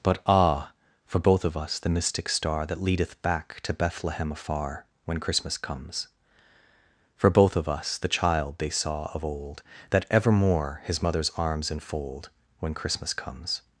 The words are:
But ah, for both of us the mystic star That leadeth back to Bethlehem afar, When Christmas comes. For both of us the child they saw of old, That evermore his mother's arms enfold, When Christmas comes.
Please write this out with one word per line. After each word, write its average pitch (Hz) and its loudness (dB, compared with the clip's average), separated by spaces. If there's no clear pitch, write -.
But 92 2
ah, 87 4
for - 0
both 95 6
of 80 0
us 76 -6
the - -2
mystic - -2
star 78 -2
That - -6
leadeth 92 0
back 85 -4
to - -4
Bethlehem 82 -2
afar, 76 -6
When 82 -2
Christmas - -4
comes. 71 -8
For - 6
both 98 8
of 78 0
us - -4
the - -4
child 78 0
they 78 -4
saw 76 -4
of 78 -4
old, 71 -8
That 95 4
evermore 98 4
his - -4
mother's 82 0
arms 78 -2
enfold, 71 -8
When 80 -4
Christmas - -6
comes. 67 -8